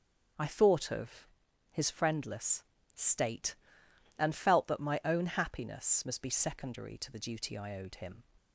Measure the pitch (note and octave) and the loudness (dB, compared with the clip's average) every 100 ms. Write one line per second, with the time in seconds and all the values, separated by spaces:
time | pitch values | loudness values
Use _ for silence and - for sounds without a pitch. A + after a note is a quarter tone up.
0 | _ _ _ - D3 - G#3 E3+ - A2+ | _ _ _ -6 -6 6 8 8 2 -4
1 | A2+ - - _ _ _ _ - D3 - | -6 -14 -20 _ _ _ _ -2 -2 2
2 | D#3+ D#3 A2+ G2+ - - _ _ _ - | 2 2 -4 -6 -2 -2 _ _ _ -2
3 | - - B2 A2+ - - _ - - - | 0 2 0 0 -6 -8 _ -20 -20 -20
4 | _ - D#3 D#3 - F3 - D3 D3 D3 | _ 0 0 2 6 6 6 -4 -2 -2
5 | D3+ E3+ F3 - D#3+ - A2+ G#2 - - | 0 0 0 -2 -4 -4 -8 -6 -2 -2
6 | C3+ - C3 - D#3 - C3 A2+ G#2+ A2 | -2 -6 -4 0 -2 -2 -8 -8 -10 -10
7 | - A2 A#2 A2+ - G#2+ G#2 G2 F#2+ - | -10 -8 -8 -6 -8 -8 -8 -8 -10 -10
8 | F2+ G#2 - _ _ | -12 -14 -20 _ _